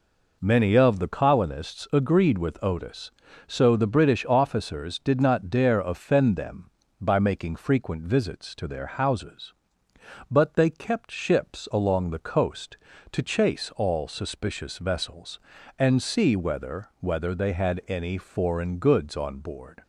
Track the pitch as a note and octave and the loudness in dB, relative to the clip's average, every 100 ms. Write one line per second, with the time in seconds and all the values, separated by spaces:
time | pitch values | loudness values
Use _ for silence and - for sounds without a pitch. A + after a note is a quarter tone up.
0 | _ _ _ _ F#2+ A#2+ G#2 A2+ C3 G2 | _ _ _ _ 2 4 6 6 6 2
1 | F2 - C#3 C#3 F2 C#2 E2+ - - C#3+ | -6 0 2 4 0 -4 -12 -14 -2 0
2 | C3 F3 F#3 G2 E2 - G2+ F2 B1 - | 2 4 4 2 -2 -2 -4 -4 -8 -14
3 | - _ _ - - - B2 A2+ A2 C3+ | -18 _ _ -20 -14 2 4 4 2 4
4 | D3+ A2+ - B2 C#3 A2+ - D2 E2 - | 4 2 2 2 2 -2 -6 -8 -8 -6
5 | - B2+ C3+ A#2+ F#2 B2 B2+ A2 F2+ F2+ | -2 2 2 2 -2 2 2 2 0 -6
6 | - C#3 C3 F2+ A#1 - - _ _ _ | 2 4 4 2 -4 -14 -20 _ _ _
7 | G2 G2 G2+ F#2 E2+ D#2 - C3+ - D#2+ | 0 2 2 0 -6 -8 0 0 0 -8
8 | E2+ C3 G2+ - - - D#2+ C2+ C2+ - | 0 0 -2 -10 -16 -10 -10 -8 -10 -2
9 | C3+ A#2 - - - _ _ _ _ _ | 0 0 -6 -18 -20 _ _ _ _ _
10 | - - - B2+ D#3 - E3 - - A#3 | -20 -20 0 2 4 2 2 0 -6 -6
11 | - - - E3+ - - - G#2+ G2 F#2 | -6 -12 0 0 0 -16 -4 0 2 2
12 | F2 D#2+ - D#3 F#2 - - - _ - | 0 -6 -2 0 0 -4 -18 -20 _ -20
13 | - - - - G#3 - - - G2+ E2 | -8 -8 -4 0 0 0 -10 -4 -2 -2
14 | C#2+ - F#2 - G2+ - C#2+ - F2+ F2 | -4 -8 -10 -6 -6 -6 -12 -6 -4 -4
15 | - D#2+ - - _ - - - C3 C3 | -6 -12 -18 -20 _ -20 -20 0 2 2
16 | - - F#3 G2+ E2 C#2+ B1+ E2+ G#2 _ | 0 2 2 2 0 -4 -6 -10 -12 _
17 | F2+ D#2+ F2 F2+ G2+ F2 F#2 F2+ - F2+ | -4 -2 -2 -2 -2 0 -2 -2 -6 -6
18 | E2+ F#2 - - F2+ E2+ F2 F2+ C3+ B2 | -4 -8 -8 -4 -2 -2 -4 0 2 2
19 | D2 D#2+ C#2+ C2+ C#2+ C#2 C2 - | 0 -8 -8 -8 -12 -14 -16 -20